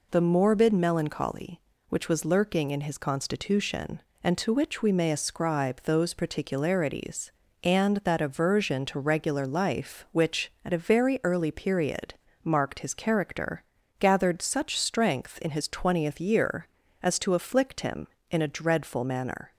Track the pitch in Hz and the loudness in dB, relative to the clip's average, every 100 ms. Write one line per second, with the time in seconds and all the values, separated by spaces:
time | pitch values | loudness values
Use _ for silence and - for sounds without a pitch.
0 | _ 175 170 175 202 208 226 196 170 170 | _ 2 4 4 4 6 4 4 2 2
1 | 151 - - - - 170 _ _ _ - | -2 -4 -6 -6 -12 -16 _ _ _ -4
2 | - 160 160 185 208 170 143 143 147 - | 0 -2 2 2 2 0 -2 -2 -4 -6
3 | - 139 - - - 202 - - - 160 | -4 -4 -4 -8 0 0 0 -6 -6 -10
4 | _ _ 175 175 - 240 311 - 214 185 | _ _ -2 0 0 0 0 0 2 2
5 | 165 151 - - 165 151 135 - - 160 | 2 0 -4 -2 -2 0 -2 -2 0 0
6 | 170 - 165 - 147 135 156 185 147 - | 0 -2 -4 -4 -4 -2 0 0 0 -4
7 | - - - _ _ _ 175 190 196 202 | -8 -10 -14 _ _ _ 2 4 4 2
8 | 180 165 151 139 170 208 202 131 135 147 | 0 0 0 0 2 2 2 -2 -2 -2
9 | 139 156 156 143 135 156 190 120 - - | 0 0 0 -2 -2 0 0 -2 -6 -16
10 | - 165 160 - - _ 202 175 - 226 | -4 2 2 0 -8 _ -4 -4 2 4
11 | 254 269 175 180 160 - 196 185 143 - | 4 0 0 0 0 -2 -2 0 0 -4
12 | - - _ _ - 151 139 - 143 - | -10 -18 _ _ 0 0 0 -4 -10 -4
13 | - 220 175 - - - _ _ _ _ | 0 0 0 -6 -6 -8 _ _ _ _
14 | 190 190 180 175 - 269 - - - - | 4 6 4 0 -2 -4 -2 -2 -2 2
15 | 226 - - - 160 147 - - 185 175 | 2 0 -6 -8 -4 -4 -6 -2 0 2
16 | 151 - 175 220 - 170 - _ _ _ | 0 -2 0 2 2 -2 -10 _ _ _
17 | 180 - - 175 - 254 262 - - - | 0 0 0 0 2 0 0 -4 -6 -6
18 | 76 _ _ 165 151 - 160 165 147 120 | -12 _ _ -2 -2 -2 0 0 0 -4
19 | 127 127 127 - - | -2 -4 -4 -8 -12